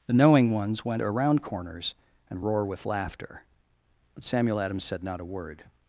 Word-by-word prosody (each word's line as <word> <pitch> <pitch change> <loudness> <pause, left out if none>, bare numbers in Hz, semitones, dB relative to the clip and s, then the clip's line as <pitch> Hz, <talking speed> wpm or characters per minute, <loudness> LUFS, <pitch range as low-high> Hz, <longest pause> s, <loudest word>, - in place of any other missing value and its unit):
The 120 - -3
knowing 135 -2 +8
ones 110 0 -2
went 115 -1 -2
around 140 +8 +2
corners 90 - -6 0.3
and 90 +2 -8
roar 105 -1 0
with 95 -1 -8
laughter, 100 -5 -6 0.7
but - - -16
Samuel 120 -4 +1
Adams 95 -1 -3
said 95 - -3
not 90 -2 -6
a 90 - -10
word. 85 -5 -11
105 Hz, 175 wpm, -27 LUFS, 95-120 Hz, 0.7 s, knowing